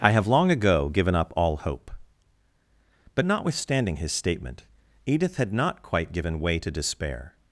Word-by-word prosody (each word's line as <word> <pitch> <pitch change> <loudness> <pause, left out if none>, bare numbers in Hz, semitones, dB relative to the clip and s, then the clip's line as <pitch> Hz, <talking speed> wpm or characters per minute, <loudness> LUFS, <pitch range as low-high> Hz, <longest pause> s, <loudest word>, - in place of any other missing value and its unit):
"I 105 - +7
have 110 -2 +4
long 140 +9 +5
ago 100 - +4
given 95 +3 +2
up 80 -2 +1
all 80 -2 +2
hope." - - -8 1.2
But - - +2
notwithstanding 140 - 0
his 80 -1 -4
statement - - -3 0.4
Edith 170 +6 +1
had 125 -8 -1
not 110 - -1
quite 80 -1 -2
given 85 -2 -4
way 85 +1 0
to 80 - -6
despair. - - -5
95 Hz, 160 wpm, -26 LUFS, 80-135 Hz, 1.2 s, I